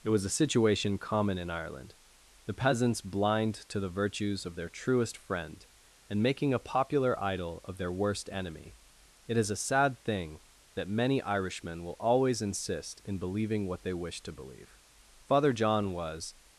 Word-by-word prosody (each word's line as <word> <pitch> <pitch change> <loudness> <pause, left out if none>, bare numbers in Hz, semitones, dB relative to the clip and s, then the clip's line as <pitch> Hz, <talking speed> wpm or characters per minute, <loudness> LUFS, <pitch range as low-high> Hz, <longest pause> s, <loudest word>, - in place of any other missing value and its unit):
It - - -2
was 110 -3 +4
a - - -2
situation 110 - +4
common 105 -2 0
in 85 -1 -6
Ireland, 75 -7 -8 0.5
the - - -5
peasants 125 -4 +3
blind 105 +3 +1 0.2
to 105 - -3
the 95 -1 -3
virtues 100 0 -2
of 85 - -10
their 85 -1 -8
truest 120 0 +1
friend, 85 -6 -7 0.4
and 105 +1 0
making 135 +2 +3
a 120 - -1
popular 130 -3 +2
idol 90 -4 -3
of 95 - -10
their 90 -2 -4
worst 100 +2 -1
enemy: 85 -4 -8 0.5
it 115 - -1
is 110 -2 +3
a 105 - -1
sad 135 -2 +3
thing 85 -8 -4 0.3
that - - -5
many 125 +5 +2
Irishmen 90 -4 -3
will 85 - -9
always 125 0 +4
insist 100 -2 -4
in 95 -2 -5
believing 105 +3 -2
what 90 0 -6
they 95 - -3
wish 85 -1 -6
to - - -10
believe. 65 -1 -17 0.5
Father 140 +1 +6
John 110 -4 +2
was 85 0 -6
100 Hz, 170 wpm, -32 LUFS, 90-115 Hz, 0.5 s, Father